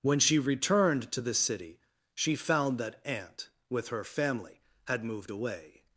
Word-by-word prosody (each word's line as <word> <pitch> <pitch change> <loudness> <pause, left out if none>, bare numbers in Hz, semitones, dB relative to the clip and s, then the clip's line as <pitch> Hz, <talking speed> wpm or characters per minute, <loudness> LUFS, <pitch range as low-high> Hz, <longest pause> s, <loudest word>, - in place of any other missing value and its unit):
When 140 +1 +4
she 150 +3 +8
returned 140 - +3
to 130 - -1
the 120 -1 -3
city, 90 -5 +1 0.4
she 155 - +1
found 140 -5 +1
that 110 -2 -6
aunt, - - -7 0.2
with - - -3
her - - -4
family, 140 -6 -3 0.3
had 125 -3 -1
moved 110 -2 -7
away. 105 -8 -8
130 Hz, 160 wpm, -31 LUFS, 110-145 Hz, 0.4 s, she